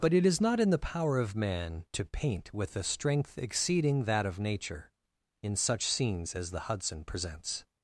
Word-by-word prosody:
But 165 +2 +5
it 180 +1 +7
is 185 -2 +6
not 230 +2 +4
in 215 -4 +6
the 165 - +4
power 150 -3 0
of 110 -5 -2
man 85 -6 -3
to - - -2
paint - - -4
with 105 -1 -4
a 100 - -2
strength 145 +9 0
exceeding 145 -1 +2
that 110 -1 +2
of 95 -1 -4
nature, 105 -1 -4 0.5
in 105 -1 -3
such 115 +4 +3
scenes 95 -10 +1
as 90 -1 -5
the 90 - -5
Hudson 95 -8 -4
presents. 85 -1 -5
105 Hz, 190 wpm, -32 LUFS, 90-145 Hz, 0.5 s, it